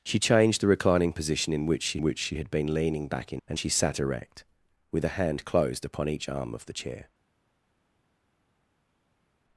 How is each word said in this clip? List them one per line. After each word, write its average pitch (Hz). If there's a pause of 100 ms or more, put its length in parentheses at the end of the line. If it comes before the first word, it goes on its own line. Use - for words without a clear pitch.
She -
changed 110
the 101
reclining 87
position 78
in 76
which 80
she -
which 73
she -
had 73
been 76
leaning 78
back 67
in 65
and 80
she -
sat -
erect, 67 (460)
with 78
a 80
hand 78
closed 71
upon 73
each 76
arm 65
of -
the -
chair. - (2500)